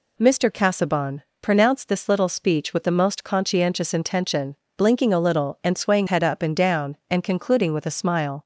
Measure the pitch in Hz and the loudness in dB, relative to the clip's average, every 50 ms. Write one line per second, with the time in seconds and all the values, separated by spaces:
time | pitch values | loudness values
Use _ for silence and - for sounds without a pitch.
0 | _ _ _ _ 220 247 269 - - 220 - - 208 185 185 - 180 143 156 147 | _ _ _ _ 4 4 4 4 0 -2 0 2 0 0 2 0 -2 0 0 -2
1 | 139 139 139 143 _ _ _ _ - - 202 202 214 247 269 - - - 196 185 | -2 -4 -8 -12 _ _ _ _ -2 2 4 4 4 4 2 -2 -2 -4 -4 -4
2 | - - 202 196 190 175 - - - 196 170 151 - - - 170 - 185 175 175 | 0 0 2 2 2 -2 -2 -2 0 0 0 0 -2 -2 -4 -2 -2 0 0 2
3 | 185 202 - - _ - 208 190 190 - - 180 175 180 180 - 170 - - 165 | 0 0 -2 -6 _ -4 -2 -2 -2 0 0 0 0 0 0 -4 -4 -2 -2 -4
4 | 160 - - 185 180 - - 147 135 139 143 _ _ _ _ - 196 214 247 240 | -4 -2 -4 -4 -2 -2 -4 -4 -4 -6 -10 _ _ _ _ 2 2 2 4 4
5 | 262 226 190 170 170 175 165 156 143 139 - _ - 175 185 - - - 208 208 | 2 2 2 2 2 2 0 0 -2 -2 -6 _ -2 -2 -2 -2 0 0 2 2
6 | 196 185 190 165 165 160 - _ 165 156 156 165 180 185 175 156 143 139 147 _ | 2 0 0 0 0 0 -2 _ -4 -2 0 0 0 0 0 -2 -4 -6 -10 _
7 | _ _ 180 180 - - 185 180 - - 254 254 202 165 151 151 - 160 - - | _ _ -4 -2 -2 -2 -4 -4 0 0 2 2 2 0 -2 -2 -4 -6 -8 -4
8 | - 185 170 165 151 143 139 143 _ | -2 -2 0 0 -2 -4 -6 -8 _